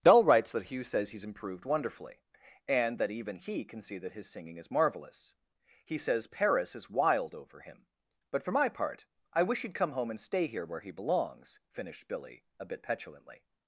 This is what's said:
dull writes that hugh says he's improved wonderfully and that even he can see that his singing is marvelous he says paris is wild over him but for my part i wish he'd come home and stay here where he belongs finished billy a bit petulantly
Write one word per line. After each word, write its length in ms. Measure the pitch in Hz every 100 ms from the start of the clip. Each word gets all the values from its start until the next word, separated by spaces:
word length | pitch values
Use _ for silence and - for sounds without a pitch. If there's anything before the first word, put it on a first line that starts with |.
dull 200 | 165 233
writes 280 | 180 117 -
that 120 | 117
hugh 200 | 92 127
says 280 | 123 110 101
he's 120 | 107
improved 400 | 107 104 101 92
wonderfully 580 | 127 151 117 - 58 - _ _ - - -
and 300 | 131 117 117
that 140 | 104
even 240 | 113 104
he 280 | 92 208 208
can 180 | - 110
see 180 | - 95
that 140 | 90
his 140 | 107 98
singing 300 | 101 82 85
is 140 | 87
marvelous 640 | 135 156 95 71 - - - _ _ _ _
he 120 | _ 151
says 280 | - 117
paris 520 | 110 - 208 107 90
is 140 | 117 98
wild 460 | 110 156 120 82
over 260 | - - 71
him 260 | - - _ _ _ _ _
but 120 | 135
for 100 | 180
my 160 | 240 269
part 380 | - 87 60 - _ _
i 100 | 165
wish 200 | 180 240
he'd 120 | 214
come 180 | - 170
home 160 | 127 117
and 120 | 110
stay 260 | - 190 156
here 180 | 110
where 160 | 82 82
he 120 | 98
belongs 680 | 85 117 175 90 62 65 - _
finished 380 | - 87 78 -
billy 380 | 90 65 60 _ _
a 60 |
bit 180 | 92 92
petulantly 640 | - 117 - 71 65 58 _ _